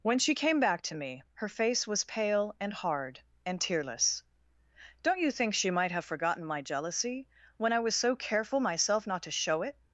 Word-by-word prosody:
When 230 +3 +3
she 290 +4 +5
came 305 +2 +3
back 175 -10 +3
to 160 - -4
me, 135 -4 -8
her 215 -1 -6
face 230 +3 +1
was 210 -3 +1
pale 210 -1 0
and 200 +1 -4
hard 145 -10 -4 0.3
and 180 0 -4
tearless. 160 -8 +2 0.8
Don't 360 +3 +2
you 305 -5 +2
think 230 -4 0
she 190 - +3
might 180 0 +1
have 175 -2 -3
forgotten 165 +1 -2
my 150 -2 -4
jealousy, 205 - -3 0.3
when 230 +1 +2
I 230 - +4
was 225 -2 +1
so 245 +2 +3
careful 220 +5 0
myself 210 -1 +2
not 185 -3 -3
to 155 - -9
show 155 +1 +1
it? 285 +1 -6
205 Hz, 200 wpm, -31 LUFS, 170-235 Hz, 0.8 s, she